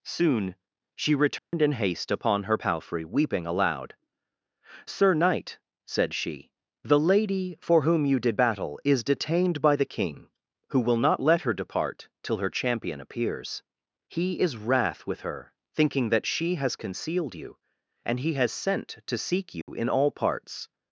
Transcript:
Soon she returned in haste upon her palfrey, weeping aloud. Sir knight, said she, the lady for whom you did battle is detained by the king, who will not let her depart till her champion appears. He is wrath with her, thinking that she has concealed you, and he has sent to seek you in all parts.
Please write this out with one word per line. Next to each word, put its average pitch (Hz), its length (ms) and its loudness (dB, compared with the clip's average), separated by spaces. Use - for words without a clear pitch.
Soon 113 520 0
she 151 200 2
returned 147 460 0
in 147 120 4
haste 104 380 -2
upon 101 320 0
her 107 140 0
palfrey, 85 500 -2
weeping 98 420 -2
aloud. 85 480 -2
Sir 196 280 2
knight, 160 460 0
said 82 280 0
she, - 380 -6
the 147 160 4
lady 190 640 2
for 165 220 4
whom 156 220 2
you 135 140 2
did 107 180 0
battle 98 480 0
is 135 200 2
detained 156 580 0
by 147 140 6
the 135 100 0
king, 80 440 -4
who 135 100 2
will 117 180 2
not 143 220 2
let 160 220 4
her 120 120 0
depart 85 540 -4
till 113 160 -2
her 95 120 0
champion 95 500 -4
appears. 78 640 -4
He 180 320 -2
is 139 180 0
wrath 110 480 0
with 95 160 -4
her, 73 320 -8
thinking 139 360 0
that 110 160 2
she 170 300 -2
has 139 200 -2
concealed 160 600 -6
you, 78 220 -12
and 123 160 -2
he 151 140 -2
has 131 180 2
sent - 540 -4
to 117 120 -2
seek - 360 -4
you - 200 -10
in 117 160 -2
all 139 220 2
parts. - 560 -4